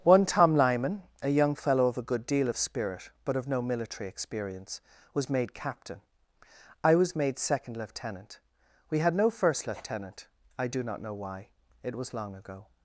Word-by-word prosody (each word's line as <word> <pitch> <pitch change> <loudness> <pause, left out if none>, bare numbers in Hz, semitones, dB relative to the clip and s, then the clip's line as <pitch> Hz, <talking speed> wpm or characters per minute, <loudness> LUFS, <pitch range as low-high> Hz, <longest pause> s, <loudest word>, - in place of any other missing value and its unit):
One 190 +3 +10
Tom 170 -3 +6
Lyman, 135 +8 +3 0.2
a 140 - -1
young 145 +1 +4
fellow 135 -3 +3
of 125 -1 +1
a 125 - -3
good 120 -1 -3
deal 140 -2 +2
of 120 - -2
spirit - - -2 0.2
but 135 - 0
of 130 -1 -2
no 135 -2 0
military 115 -4 -4
experience, 95 -1 -7 0.3
was 140 -3 -1
made 130 -3 -1
captain; - - -8 0.8
I 160 0 +8
was 180 0 +4
made 140 -3 0
second 135 -5 -1
lieutenant. 110 -2 -9 0.5
We 155 - +1
had 170 +2 +3
no 215 +3 +5
first 175 - +1
lieutenant; 105 -3 -8 0.3
I 125 0 -1
do 125 +1 -3
not 110 -3 -6
know 105 -1 -8
why; 95 0 -9 0.3
it 125 -2 -6
was 130 0 -7
long 105 -5 -7
ago. 95 +1 -15
125 Hz, 180 wpm, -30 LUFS, 110-145 Hz, 0.8 s, One